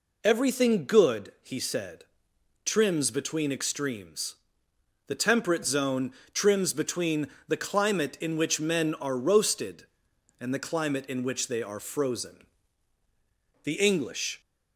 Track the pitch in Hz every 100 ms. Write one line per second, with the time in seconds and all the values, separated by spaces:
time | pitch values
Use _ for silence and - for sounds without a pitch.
0 | _ _ 202 233 269 254 247 214 127 220
1 | 156 110 95 _ - 127 - 123 95 80
2 | - _ _ _ _ _ - 214 214 160
3 | 123 120 - 160 147 131 - - 143 110
4 | 87 78 - - _ _ _ _ _ _
5 | _ 139 202 233 180 165 - 143 139 131
6 | 131 - - - 202 202 185 127 151 175
7 | 170 151 143 - - 156 - 202 208 190
8 | 139 - 165 160 160 - 156 165 160 160
9 | 139 127 135 208 196 - 107 87 - _
10 | _ _ _ _ 123 135 - 165 151 139
11 | 139 127 127 123 - 117 101 104 - 147
12 | 135 113 87 87 _ _ _ _ _ _
13 | _ _ _ _ _ _ - 165 202 185
14 | 107 - - - _ _ _